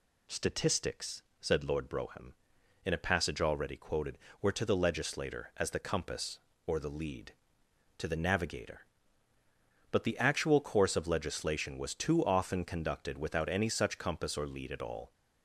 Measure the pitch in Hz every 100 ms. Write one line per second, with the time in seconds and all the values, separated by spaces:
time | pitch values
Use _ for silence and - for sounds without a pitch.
0 | _ _ _ - 92 - 156 - - -
1 | - - _ _ - 85 71 69 67 69
2 | 60 - 58 - _ _ _ _ 95 85
3 | - 90 - 76 80 73 73 73 - 78
4 | 71 64 - - 101 - 113 95 87 82
5 | 78 - 69 62 - - 85 - - 98
6 | - 60 - - _ _ - 80 71 73
7 | 80 62 - _ _ _ _ _ _ -
8 | 87 80 85 98 78 64 55 - - _
9 | _ _ _ _ _ _ _ _ _ 147
10 | - - 123 147 156 147 - 107 95 95
11 | 82 82 71 - 78 78 - 65 69 -
12 | - 165 - 92 - 92 85 87 78 73
13 | - 69 76 82 76 92 110 - 104 -
14 | 92 85 - - 73 67 65 69 60 57
15 | - _ _ _